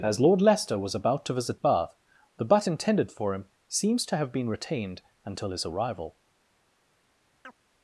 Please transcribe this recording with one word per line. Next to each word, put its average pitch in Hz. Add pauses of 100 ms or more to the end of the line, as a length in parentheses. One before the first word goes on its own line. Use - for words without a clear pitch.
As 107
Lord 120
Leicester 107
was 98
about 117
to -
visit 123
Bath, 90 (420)
the 117
butt 202
intended 175
for 101
him 95 (200)
seems 226
to -
have 147
been 127
retained 104 (240)
until 98
his 92
arrival. 87 (1700)